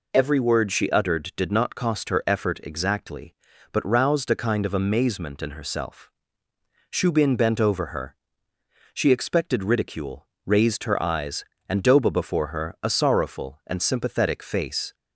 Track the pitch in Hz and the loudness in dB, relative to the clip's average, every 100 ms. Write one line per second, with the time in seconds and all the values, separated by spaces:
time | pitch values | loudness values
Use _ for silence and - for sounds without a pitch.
0 | _ 131 135 143 120 117 107 - 95 101 | _ 0 2 2 4 2 2 -2 0 0
1 | 95 82 78 - 87 104 120 - 120 107 | 2 -2 -4 -6 -2 0 -2 -4 -4 -4
2 | - 92 - 98 92 85 - 80 92 104 | -2 -2 0 -2 -2 -4 -8 -4 -2 -2
3 | - 69 67 _ _ _ _ 104 92 117 | -6 -12 -12 _ _ _ _ -4 0 2
4 | 135 147 131 110 117 107 98 95 98 107 | 2 0 0 -2 0 0 0 0 2 2
5 | 127 101 78 71 76 73 71 - 65 - | 0 -2 -8 -6 -8 -8 -8 -6 -8 -12
6 | - _ _ _ _ _ _ _ _ - | -20 _ _ _ _ _ _ _ _ 0
7 | 180 151 143 123 113 113 107 95 82 76 | 2 4 4 4 2 4 2 2 -4 -6
8 | 65 _ _ _ _ _ _ _ _ - | -10 _ _ _ _ _ _ _ _ 0
9 | 147 123 - 170 - 117 95 120 - 82 | 2 4 2 0 0 -2 2 0 0 -6
10 | 71 65 _ _ - 104 113 - 117 101 | -10 -10 _ _ 2 4 4 0 -2 -2
11 | 85 80 73 - - _ - 98 123 139 | 0 -2 -4 -10 -14 _ -4 2 6 6
12 | 110 87 - 85 73 78 80 - 110 - | 4 0 -2 -2 -2 -4 -6 -6 -4 0
13 | 143 107 76 - 67 - - 90 - 127 | 2 2 0 -6 -10 -12 -8 -4 -2 -2
14 | 120 - 98 76 - 101 71 - - _ | -4 0 -2 -2 -4 -4 -4 -6 -10 _
15 | _ | _